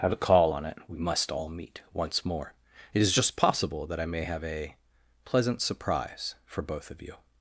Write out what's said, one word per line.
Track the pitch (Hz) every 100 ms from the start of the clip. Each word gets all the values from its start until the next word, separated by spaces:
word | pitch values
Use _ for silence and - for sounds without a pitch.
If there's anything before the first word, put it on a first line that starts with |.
I |
have | 92
a | 87
call | - 92 82
on | 73
it. | 78 - -
We | 80
must | 85 - -
all | 69 80
meet | 82 - - -
once | 90 80 -
more. | 90 82 69 _ _ - -
It | 104
is | 104
just | 95 -
possible | - 180 - 85 76 73
that | 80
I | 80
may | 82
have | 80 80
a | 80 78 73 - _ _ _ _
pleasant | - 127 120 -
surprise | - 104 - 78 - - - -
for | _ -
both | 78 78 -
of | 80
you." | 87 - _ _